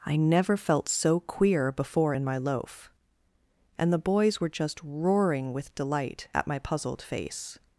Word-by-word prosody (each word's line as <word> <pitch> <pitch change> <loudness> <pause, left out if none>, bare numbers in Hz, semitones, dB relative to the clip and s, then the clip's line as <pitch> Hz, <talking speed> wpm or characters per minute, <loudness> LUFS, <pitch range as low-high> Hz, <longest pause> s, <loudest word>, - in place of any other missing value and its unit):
I 150 - -1
never 175 +6 +4
felt 160 -6 0
so 165 +1 +4
queer 175 -6 +2
before 145 +2 0
in 135 0 -2
my 130 -1 -2
loaf, 130 -2 -5 0.9
and 165 +1 +2
the 170 - +3
boys 200 +4 +2
were 170 - -1
just 155 -1 -4
roaring 155 -3 +1
with 140 +2 -8
delight 140 -2 -4
at - - 0
my 145 -2 -3
puzzled 155 +1 -5
face. - - -8
155 Hz, 160 wpm, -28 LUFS, 140-175 Hz, 0.9 s, never